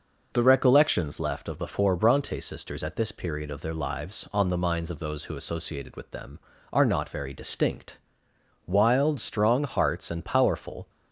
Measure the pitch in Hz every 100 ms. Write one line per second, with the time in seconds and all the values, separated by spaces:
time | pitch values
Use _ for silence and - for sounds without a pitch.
0 | _ _ _ 120 120 131 131 139 151 -
1 | 76 - 76 71 - 78 73 - 101 90
2 | 110 139 - 71 - 80 - 73 78 -
3 | 110 - 87 76 73 71 82 80 69 69
4 | 80 - - 101 95 87 87 85 85 80
5 | 78 76 - 71 - 82 - 73 67 -
6 | - - - 76 _ - _ - 135 82
7 | 76 76 67 - - - 139 69 - -
8 | _ _ _ _ _ _ - 98 113 131
9 | 147 143 - - 107 127 143 - 76 73
10 | - 87 - 131 120 87 - - - _
11 | _